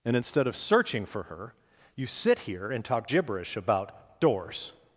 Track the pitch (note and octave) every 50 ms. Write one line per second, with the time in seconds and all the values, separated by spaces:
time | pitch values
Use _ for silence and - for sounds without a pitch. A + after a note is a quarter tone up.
0 | _ A#2 A#2+ B2 A#2+ - - D3 C3 B2 A2+ - - - G#3 A#3+ A#3+ - - A2+
1 | G2 - - G#2 F2+ - E2 E2 G2+ A#2+ - _ _ _ _ _ _ _ _ -
2 | C3 A#2+ - - - A3+ A#3+ - - - F#2+ F2+ F#2+ A2 C3 A2+ G#2+ - B2+ A#2
3 | A2 - C3 F3+ E3+ B2 G2+ F#2 F2 - - A2 F2+ A#2 G#2+ F#2+ G2 - - -
4 | - - - _ - - A2 F#2+ E2+ - - - - - - _ _ _ _